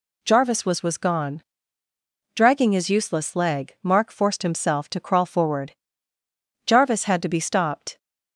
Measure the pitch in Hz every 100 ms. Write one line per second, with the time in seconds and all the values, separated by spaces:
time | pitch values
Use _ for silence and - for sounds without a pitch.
0 | _ _ - 220 254 226 190 175 170 -
1 | 185 170 143 151 _ _ _ _ _ _
2 | _ _ _ - 226 277 233 190 175 202
3 | - 160 - 175 175 143 135 _ 185 190
4 | 220 - 202 - 175 165 175 147 - 180
5 | - 185 180 175 160 143 139 _ _ _
6 | _ _ _ _ _ _ - 233 269 220
7 | - 180 170 165 - 196 160 143 - -
8 | _ _ _